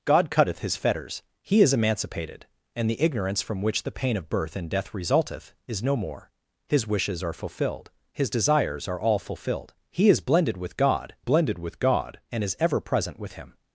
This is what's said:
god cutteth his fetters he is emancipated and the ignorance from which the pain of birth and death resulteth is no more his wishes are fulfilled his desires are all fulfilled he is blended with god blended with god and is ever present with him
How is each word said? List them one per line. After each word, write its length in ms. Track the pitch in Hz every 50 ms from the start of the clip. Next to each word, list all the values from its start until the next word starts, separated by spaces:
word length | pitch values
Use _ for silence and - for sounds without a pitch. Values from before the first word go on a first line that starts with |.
| _
god 260 | - 143 170 180 147
cutteth 280 | - 160 143 92 85 -
his 160 | - 95 -
fetters 460 | - - 120 98 80 69 - - - _ _ _ _ _
he 180 | - 196 220
is 120 | 190 127 131
emancipated 760 | 117 110 110 110 - - 85 - 87 82 76 - - - _ _ _ _ _ _
and 140 | 120 113 110
the 120 | 113 -
ignorance 400 | 147 170 143 113 92 95 104 -
from 200 | - - 107 95
which 220 | 98 110 - - -
the 80 | -
pain 260 | - - - 131 117
of 120 | 98 80 -
birth 260 | - 98 82 78 -
and 140 | 95 85 80
death 240 | 92 95 - - -
resulteth 600 | 101 87 82 131 160 160 - - 73 - - _ _ _
is 160 | - 117 92 110
no 120 | 135 143
more 360 | 123 95 78 71 65 - _ _ _ _ _ _ _ _
his 200 | _ 151 135 113
wishes 340 | 107 107 98 - - 92 82
are 120 | 90 85 82
fulfilled 580 | - - 90 - - 147 120 76 - - - _ _ _ _
his 200 | _ - 139 117
desires 560 | - 117 - 147 151 151 107 78 73 73 -
are 120 | - 92 87
all 200 | 92 113 107 98
fulfilled 560 | - - 95 - - 131 110 71 - - _ _ _ _
he 180 | _ - 196 220
is 120 | 151 98
blended 360 | - - 143 180 170 123 85
with 180 | 90 90 87 -
god 380 | - 139 139 98 67 64 - - _
blended 380 | _ - 131 165 165 123 95 87
with 200 | 85 85 - _
god 400 | - 127 123 82 58 60 - - _ _
and 100 | 123 117
is 140 | 104 95 - -
ever 220 | 160 170 156 110
present 400 | - - 135 113 - 90 - -
with 140 | - 95 -
him 220 | - 69 - - _ _ _